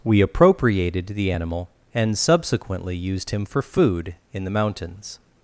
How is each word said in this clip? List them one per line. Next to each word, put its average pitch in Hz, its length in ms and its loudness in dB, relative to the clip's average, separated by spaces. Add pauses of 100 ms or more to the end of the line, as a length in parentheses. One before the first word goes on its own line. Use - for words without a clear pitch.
We 107 180 4
appropriated 95 840 2
the 101 240 -4
animal, 85 400 -6 (240)
and 110 240 0
subsequently 95 800 -2
used 92 340 -4
him 104 160 -4
for - 160 -4
food 90 520 0 (180)
in 95 120 -8
the 95 60 -6
mountains. 101 720 -6 (240)